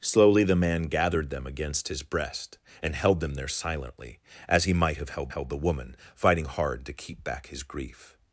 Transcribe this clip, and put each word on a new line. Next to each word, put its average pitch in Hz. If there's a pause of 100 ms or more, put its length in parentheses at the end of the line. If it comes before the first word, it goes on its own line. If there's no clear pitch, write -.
Slowly 104
the 95
man 85
gathered 80
them 67
against 71
his 71
breast, - (240)
and 78
held 98
them 76
there 67
silently, 65 (280)
as 87
he 90
might 82
have 73
held 69
held 67
the 71
woman, 71 (180)
fighting 87
hard 67
to 64
keep -
back 65
his 65
grief. - (160)